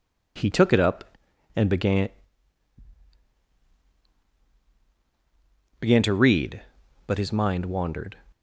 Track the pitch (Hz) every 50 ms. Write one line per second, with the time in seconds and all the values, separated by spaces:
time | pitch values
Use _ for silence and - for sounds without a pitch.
0 | _ _ _ _ _ _ _ - - 104 - - 190 185 - 95 90 90 - -
1 | - _ _ _ _ _ _ _ _ _ _ 113 110 98 98 87 - 98 98 98
2 | 98 95 - _ _ _ _ _ _ _ _ _ _ _ _ - - - - _
3 | - _ _ _ _ _ _ _ _ _ _ _ _ _ _ _ _ _ _ _
4 | _ _ _ _ _ _ _ _ _ _ _ _ _ _ _ _ _ _ _ _
5 | _ _ _ _ _ _ _ _ _ _ _ _ _ _ _ _ - 110 120 117
6 | 107 107 98 95 123 135 104 80 64 - - - - - _ _ _ _ _ _
7 | _ - 104 95 101 87 104 107 107 101 92 90 90 92 92 95 90 85 78 76
8 | - 95 - - _ - _ _